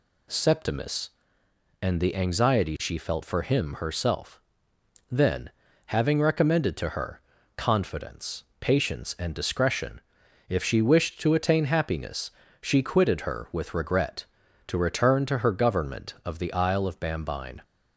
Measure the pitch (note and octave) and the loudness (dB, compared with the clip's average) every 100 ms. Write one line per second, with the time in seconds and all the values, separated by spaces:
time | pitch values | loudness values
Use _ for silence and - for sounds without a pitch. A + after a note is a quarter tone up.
0 | _ _ _ - - D#3 - C#2 C2 - | _ _ _ 0 2 2 0 -4 -6 -8
1 | - _ _ _ _ _ _ _ F#2+ F2 | -8 _ _ _ _ _ _ _ 0 2
2 | F2+ F#2+ F#2 F2 A#2+ B2+ D#2+ D#2 - E2 | 2 0 -2 2 4 4 2 -2 -4 -6
3 | - D#2+ - F2+ - C3 D2+ C#2 D#2+ - | -2 -4 -2 -4 0 0 0 -4 -6 -2
4 | B2 - - - _ _ _ _ _ - | -2 -2 -6 -20 _ _ _ _ _ -20
5 | _ B2 C3+ B1+ - _ _ _ - A2 | _ 2 2 2 -10 _ _ _ -2 0
6 | A#2+ D3+ D3+ - D3+ E3 A#2 D#2 E2 - | 2 4 2 4 4 4 2 -2 -4 -4
7 | C2 - _ _ _ - - G#2+ F2+ - | -8 -10 _ _ _ -4 2 2 0 -8
8 | - - - - _ _ - C#3+ - B1+ | -10 -12 -12 -12 _ _ 0 2 2 -6
9 | A#1 - F2 D2 - - C3 - A#1 - | -8 -6 -4 -4 -4 0 0 0 -8 -12
10 | _ _ _ _ _ F#2 - A2+ A2+ E3 | _ _ _ _ _ -2 2 2 6 4
11 | - - D#3 D#3+ - D#3+ D3 E3 - D#2+ | 4 -2 2 2 4 2 2 0 0 -4
12 | A#1 - - _ _ _ - C#3 C3 F#3 | -4 -8 -10 _ _ _ 2 2 4 2
13 | E3 E2+ - A#1 A1+ E2+ D2+ E2+ D#2+ F#2 | 4 2 -2 -6 -6 -6 -2 -4 0 0
14 | D2+ - - _ _ _ - F2+ F2 - | 0 -6 -16 _ _ _ -6 0 0 4
15 | B2 C3+ C3+ C3+ A#2 F#2 A#2+ F#2+ C#2+ - | 4 4 0 0 0 2 2 2 -2 -8
16 | - - - D#2+ F2+ F2+ F#2 G2 F#2+ - | -12 -10 -10 -6 -4 0 0 0 -2 -4
17 | E2 D#2+ D2+ C#2+ B1+ B1+ _ _ _ | -6 -4 -4 -6 -8 -14 _ _ _